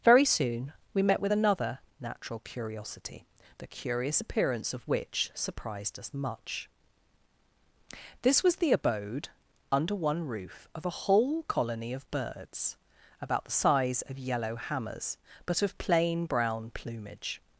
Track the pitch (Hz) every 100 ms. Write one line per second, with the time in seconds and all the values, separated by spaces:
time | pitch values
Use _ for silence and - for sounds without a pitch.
0 | - 247 277 - 127 117 139 - _ 196
1 | 196 190 196 208 214 196 117 127 - _
2 | 123 123 - 113 - 123 110 110 104 -
3 | - - - _ - - 131 - 127 120
4 | 131 156 - 226 156 120 - 123 - 131
5 | - - - - - - 117 104 101 -
6 | - 139 135 113 - - - _ _ _
7 | _ _ _ _ _ _ _ _ _ -
8 | - - 254 277 359 - 311 247 127 107
9 | 104 120 - _ _ _ _ 139 170 202
10 | 156 160 156 110 90 - - - 175 -
11 | - 202 262 320 - - 117 113 117 131
12 | - 143 113 - 92 - - - _ _
13 | - _ 143 127 - - 175 139 127 123
14 | - 135 127 123 113 117 - 143 107 -
15 | - - - - - 170 202 - - 165
16 | 170 170 170 127 117 113 113 - 120 117
17 | 101 - - - _